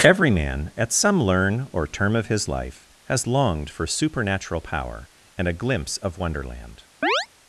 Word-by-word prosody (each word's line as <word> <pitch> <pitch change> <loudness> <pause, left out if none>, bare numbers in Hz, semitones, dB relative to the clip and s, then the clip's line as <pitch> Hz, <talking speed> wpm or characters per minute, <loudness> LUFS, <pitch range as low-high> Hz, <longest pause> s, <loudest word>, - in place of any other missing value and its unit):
Every 185 - +8
man, 75 -3 -1
at 115 0 -1
some 195 - +5
learn 95 +6 +2
or 90 -4 -1
term 100 +9 0
of 115 -2 +1
his 105 -1 0
life, 65 -3 -7 0.2
has 130 -2 0
longed 115 - +1
for 80 - -5
supernatural 95 - -1
power 75 -7 -7 0.3
and 90 - -1
a 90 - +1
glimpse 120 +9 -2
of 100 -5 -6
Wonderland. 60 -8 -8
95 Hz, 160 wpm, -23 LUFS, 75-115 Hz, 0.3 s, Every